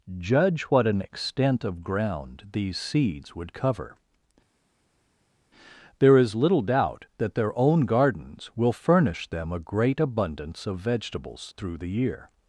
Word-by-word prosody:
Judge 145 - +2
what 130 -5 +3
an 105 -3 +1
extent 130 +6 -2
of 90 -6 -6
ground 95 -7 -5
these 100 -4 -4
seeds 90 - -2
would 85 0 -11
cover. 130 0 -4 2.0
There 135 0 +9
is 125 -4 +4
little 160 +11 +3
doubt - - -1
that - - -3
their 105 -1 -2
own 145 +4 +4
gardens 125 +4 0
will 120 +1 +2
furnish 165 - +2
them 80 0 -7
a 90 - -5
great 115 - -1
abundance 100 - -3
of 100 -3 -5
vegetables 120 +4 -6
through 90 -5 -8
the 90 0 -9
year. 120 +4 -4
110 Hz, 140 wpm, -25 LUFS, 90-130 Hz, 2.0 s, There